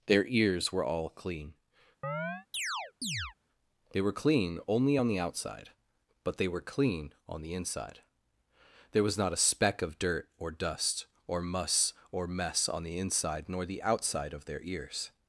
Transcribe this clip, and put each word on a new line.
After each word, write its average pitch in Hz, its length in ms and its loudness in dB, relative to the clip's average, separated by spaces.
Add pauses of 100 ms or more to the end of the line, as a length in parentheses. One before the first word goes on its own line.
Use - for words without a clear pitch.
Their 101 200 8
ears 107 440 4
were 92 120 0
all 80 260 0
clean. 82 440 -6 (2500)
They 98 100 0
were 101 100 2
clean 95 560 2
only 131 300 4
on 123 100 4
the 101 120 2
outside - 520 -6 (540)
but 92 140 -2
they 95 100 2
were 87 120 -2
clean 87 520 0 (160)
on 82 140 -6
the 82 120 -6
inside. 60 460 -6 (920)
There 107 120 4
was 101 160 2
not 92 140 4
a - 40 -2
speck - 440 4
of 80 180 -4
dirt 87 300 0 (100)
or 82 120 -6
dust - 560 -2 (200)
or 87 140 -2
muss 90 520 0 (180)
or 90 160 -4
mess 87 400 -2
on 82 160 -2
the 85 160 -4
inside 82 480 -2
nor 90 180 -2
the 90 180 -6
outside 87 500 0
of 76 140 -12
their 73 160 -6
ears. 80 480 -8 (180)